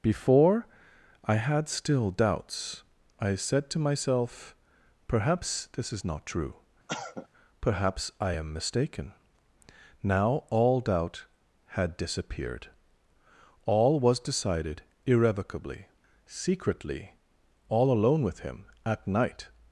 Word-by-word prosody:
Before, 145 - +6 0.6
I 110 - +3
had 150 +7 +1
still 135 -11 +1
doubts. 90 - -1 0.4
I 100 0 0
said 135 +8 0
to 160 -3 -1
myself: 130 -4 -1 0.5
'Perhaps - - 0
this - - -5
is - - -6
not - - -6
true. - - -4 1.1
Perhaps 95 0 0
I 95 -4 0
am 80 -2 -5
mistaken.' 80 - -3 0.9
Now 100 +4 +2
all 120 +3 +5
doubt 85 -7 -2 0.5
had 90 -2 -1
disappeared. 60 +1 -6 0.9
All 125 +9 +5
was 120 -1 +5
decided 85 - -2 0.2
irrevocably. 115 -5 +1 0.4
Secretly, 180 0 -4 0.5
all 125 +4 +4
alone 125 +7 +5
with - - -2
him, 100 -1 -11 0.2
at 110 -1 -2
night! 100 +1 -1
115 Hz, 105 wpm, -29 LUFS, 95-135 Hz, 1.1 s, Before